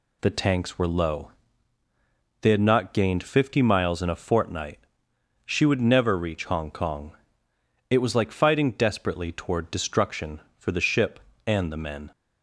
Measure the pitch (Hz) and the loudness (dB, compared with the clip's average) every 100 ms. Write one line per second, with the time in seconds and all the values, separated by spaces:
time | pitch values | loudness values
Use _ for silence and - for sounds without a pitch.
0 | _ _ 101 - 101 92 90 - 87 87 | _ _ -2 0 0 0 -2 -4 -2 0
1 | 82 76 - _ _ _ _ _ _ _ | 0 -2 -10 _ _ _ _ _ _ _
2 | _ _ _ _ 110 104 104 113 95 - | _ _ _ _ 2 4 4 2 0 0
3 | 95 92 - 135 135 147 123 95 90 85 | 2 0 0 0 2 2 4 4 2 -2
4 | 87 80 - 113 - 85 76 - _ _ | -2 -4 0 0 0 -8 -10 -14 _ _
5 | _ _ _ _ - - 151 135 117 127 | _ _ _ _ -8 0 2 4 4 4
6 | 117 92 85 80 - 87 76 - 85 73 | 4 0 -2 -8 -4 -4 -4 -4 -4 -4
7 | 76 - _ _ _ _ _ _ _ 127 | -10 -20 _ _ _ _ _ _ _ 0
8 | 120 117 107 - 156 151 143 110 110 - | 2 0 -2 2 2 4 0 2 -2 0
9 | - 82 85 - - 85 82 - - - | -6 -4 -8 -8 -4 -4 -4 -6 -2 0
10 | 101 - 78 78 _ _ - 90 - - | -2 -4 -10 -12 _ _ -6 -2 -2 0
11 | 101 - - _ - 104 85 78 76 71 | -2 -4 -20 _ -4 -2 -2 -6 -8 -10
12 | 76 _ _ _ | -14 _ _ _